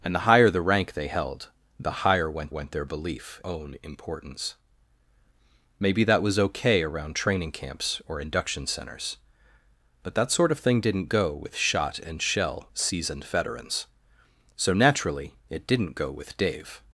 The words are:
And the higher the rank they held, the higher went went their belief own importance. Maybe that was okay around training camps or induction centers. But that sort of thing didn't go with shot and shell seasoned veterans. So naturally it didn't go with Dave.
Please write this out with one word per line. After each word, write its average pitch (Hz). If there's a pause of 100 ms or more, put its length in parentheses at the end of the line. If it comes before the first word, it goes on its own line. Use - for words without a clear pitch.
And 90
the 90
higher 117
the 90
rank 92
they 73
held, 71 (300)
the 76
higher 90
went 76
went 71
their 73
belief 76
own 78
importance. 76 (1200)
Maybe 98
that 104
was 104
okay 101
around 78
training 90
camps -
or 78
induction 80
centers. - (840)
But -
that 113
sort 170
of 143
thing 123
didn't 98
go 92
with -
shot -
and 80
shell -
seasoned 78
veterans. 60 (720)
So -
naturally 90 (160)
it -
didn't 110
go 69
with -
Dave. - (180)